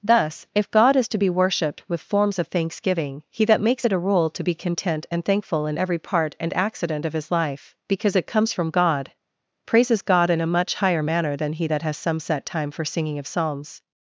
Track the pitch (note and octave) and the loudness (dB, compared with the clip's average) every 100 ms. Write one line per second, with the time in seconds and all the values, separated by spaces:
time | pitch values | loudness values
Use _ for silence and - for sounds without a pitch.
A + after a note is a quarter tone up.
0 | G#3 A#3 D#3 - - G#3 G#3 G#3+ B3 C#4 | 4 2 2 -6 -4 -2 2 4 6 4
1 | A#3 G3 F#3+ F3 F#3 - D#3 - - E3+ | 0 0 0 2 0 2 -2 -4 -6 -6
2 | - G3+ G#3 G3 E3+ F3 E3 - F#3 E3+ | 0 0 2 0 -2 -2 -2 -2 -2 0
3 | C#3+ C#3 _ - G#3+ A3 G#3 B3+ A3+ F#3+ | -2 -8 _ -2 2 4 2 0 0 0
4 | F#3 G3 D#3+ - E3 E3 F3 E3+ F3+ D#3 | 2 2 0 -2 -4 -2 -4 -4 -4 -4
5 | - E3+ F#3 G3+ - D#3 D3+ D3+ F3+ E3+ | -4 -4 0 -2 0 -2 -2 -2 -2 -4
6 | - F3+ D#3 - E3+ E3 G#3 - D#3+ D3+ | 0 -2 -2 -4 -4 -2 -4 -4 -4 -2
7 | D3+ D#3 - E3+ D#3 C#3 - _ _ G3 | -2 -4 -2 -2 -2 -6 -14 _ _ -2
8 | G#3+ F#3 - A3 G#3+ - D#3+ F3+ F3+ C#3+ | 2 0 0 0 0 0 0 2 2 0
9 | C3+ _ _ _ _ _ - A3+ B3 A3 | -4 _ _ _ _ _ 2 4 4 0
10 | - F3+ F3 E3 E3 F3 F3+ - F#3+ E3+ | 4 4 4 2 2 0 -2 0 0 2
11 | D3+ E3+ D#3 C#3+ D3+ D#3 D#3+ D3+ D#3+ D3 | 0 0 -2 -2 -4 -2 -2 0 -2 -2
12 | F3 D#3+ - D3+ - E3 D3 - D#3 E3+ | -2 -2 -2 -4 -2 -4 -4 -4 -4 -4
13 | D#3 D3 C3+ F#3 D#3+ C#3+ D3 - _ _ | -4 -4 -4 -2 -2 -4 -10 -18 _ _